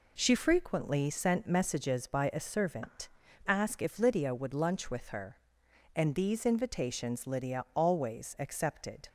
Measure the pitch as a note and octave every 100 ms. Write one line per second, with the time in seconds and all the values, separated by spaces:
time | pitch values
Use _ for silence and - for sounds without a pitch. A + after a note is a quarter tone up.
0 | _ - - B3 - F4 - E3+ - C#3+
1 | C#3+ - F#3 F3+ - F3 F3+ D3+ C#3 B2+
2 | - C#3 C#3+ D3+ - G#3+ F#3+ A2+ A2+ -
3 | - - - - - G3 G#3 - - -
4 | A#3+ A3 C#3 B2 C3 C#3+ E3 F#3+ - A#2+
5 | - G#2+ G2 - _ _ _ _ _ -
6 | D#3 C#3+ F#3+ A3 A#3+ A#3 B3 - B2 -
7 | A#2+ A#2+ - C3 B2+ B2+ - D3+ E3 F3+
8 | B2 A#2 - - C#3+ - D#3 - - -
9 | -